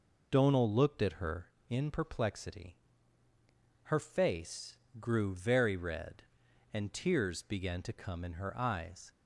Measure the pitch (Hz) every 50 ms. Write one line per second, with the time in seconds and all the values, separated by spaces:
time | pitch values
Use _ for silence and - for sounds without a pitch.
0 | _ _ _ _ _ _ - 135 135 143 139 131 123 107 101 117 143 143 - -
1 | 110 95 - - 90 80 80 87 90 _ _ _ _ _ 120 127 147 151 - 165
2 | 156 - - - 120 104 - - - - 82 90 85 90 - _ _ _ _ _
3 | _ _ _ _ _ _ _ _ _ _ _ _ _ _ _ _ _ - 156 147
4 | - - - - 190 151 95 82 80 - - - - - - _ _ _ - 113
5 | 104 117 117 113 104 98 92 90 90 117 123 127 123 107 95 87 87 85 80 80
6 | 80 85 - - - _ _ _ _ _ _ _ _ _ - 107 104 101 - -
7 | - 180 185 147 104 92 82 - - _ 107 95 90 92 87 90 90 - 107 -
8 | - - 87 85 87 87 82 82 98 98 - - 123 123 107 85 80 87 85 -
9 | - - _ _ _